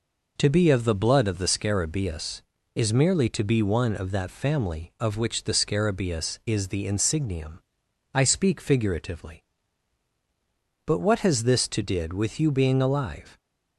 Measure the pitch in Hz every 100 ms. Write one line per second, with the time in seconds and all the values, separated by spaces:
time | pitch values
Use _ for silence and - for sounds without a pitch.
0 | _ _ _ - 143 160 170 127 117 101
1 | 110 139 101 90 87 - 107 101 82 95
2 | 95 80 - - _ _ _ - 110 117
3 | 165 185 117 - 104 113 101 113 123 95
4 | 95 98 90 - 139 151 98 80 82 _
5 | 113 104 117 - - 104 - 104 107 98
6 | 92 82 - - - 107 98 101 98 101
7 | - 160 123 85 78 85 _ _ _ _
8 | _ 131 135 - 196 165 - 135 104 80
9 | - 85 80 80 _ _ _ _ _ _
10 | _ _ _ _ _ _ _ _ - 165
11 | 175 226 196 127 117 123 - - 98 92
12 | 80 92 110 - 156 135 131 131 131 143
13 | 113 - - - _ _ _